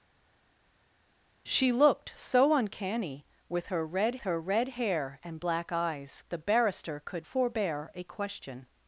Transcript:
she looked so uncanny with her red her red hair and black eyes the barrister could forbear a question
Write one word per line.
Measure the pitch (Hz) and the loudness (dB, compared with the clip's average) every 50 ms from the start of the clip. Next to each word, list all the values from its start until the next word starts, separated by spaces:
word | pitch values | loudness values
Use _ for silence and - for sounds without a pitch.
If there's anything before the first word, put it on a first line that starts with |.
| _ _ _ _ _ _ _ _ _ _ _ _ _ _ _ _ _ _ _ _ _ _ _ _ _ _ _ _ _ - | _ _ _ _ _ _ _ _ _ _ _ _ _ _ _ _ _ _ _ _ _ _ _ _ _ _ _ _ _ -2
she | - - 269 254 | 2 2 4 4
looked | 240 240 285 294 208 - _ - - | 6 8 6 6 6 4 _ -14 -12
so | - - - - 247 262 302 311 | -12 -6 2 4 6 6 6 6
uncanny | 277 226 196 - - 208 - 226 240 214 151 135 143 - _ _ _ _ _ | 4 2 0 -4 -6 -4 -2 -2 -2 -2 -4 -6 -8 -12 _ _ _ _ _
with | 175 175 175 | -4 -2 -2
her | - 190 165 160 | 0 -2 -2 -2
red | 156 165 185 208 240 247 247 | -2 0 0 0 0 0 -2
her | - 196 170 165 | -2 -2 -2 -2
red | 160 180 196 220 254 262 | 0 0 0 0 0 -2
hair | 247 233 247 214 180 160 139 135 139 - | -4 -4 -2 0 0 0 -2 -4 -8 -10
and | - 175 160 | -10 -10 -8
black | 156 175 175 165 165 170 - 175 | -4 -2 -2 -2 -2 -2 -2 -2
eyes | 170 170 170 156 143 139 135 - - - _ | 0 0 0 -2 -4 -8 -12 -16 -20 -10 _
the | - | -8
barrister | 160 - - 214 240 240 208 175 - - 170 147 147 | -6 0 2 2 4 4 2 0 -2 -6 -6 -6 -6
could | _ - - 170 151 | _ -8 -8 -8 -8
forbear | - - 262 254 240 240 226 208 175 151 147 151 - - | -4 -2 0 0 0 0 0 -2 0 -2 -4 -6 -8 -10
a | 180 180 | -12 -12
question | - - - 202 196 - - - - 123 127 131 _ _ _ _ | -12 -6 -6 -6 -6 -6 -10 -10 -10 -10 -12 -12 _ _ _ _